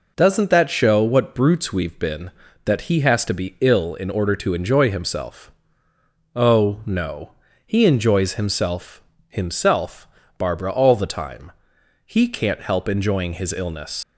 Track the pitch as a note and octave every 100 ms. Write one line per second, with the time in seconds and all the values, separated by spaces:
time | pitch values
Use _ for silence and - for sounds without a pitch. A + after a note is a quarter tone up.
0 | _ - F3+ F#3+ G3+ F3 D#3 - A2+ G#2+
1 | A2 C3 A#2 - C#3 E3+ - F#2+ F2 -
2 | D#2+ D2+ F2+ _ - _ - G#2 - E3
3 | C#3 A#2 - F2+ F#2 _ C3 A2 E2+ -
4 | F#2 G#2+ G#2 G2+ G2 F2 F2+ C#3 C3 F#2+
5 | - D#2+ A#1+ - - _ _ _ _ _
6 | _ _ _ A#2+ A#2+ A2+ G#2 G2+ A2 F#2
7 | D#2+ D2 D2+ _ _ _ _ A3 G#3+ B2+
8 | A2 G2+ F#2+ - G#2 - F2+ F2+ - -
9 | _ _ _ - F2+ - G3 A#2 E2 -
10 | _ _ _ _ F2+ E2+ F#2 B2 C3 A#2
11 | F#2 - C#2+ A#1+ C2+ _ _ _ _ _
12 | _ A3 A#3+ - G#2+ - - F#2 G#2 G2+
13 | G2 G2 F2 E2 F#2 F2+ F2+ D#2 D2 -
14 | -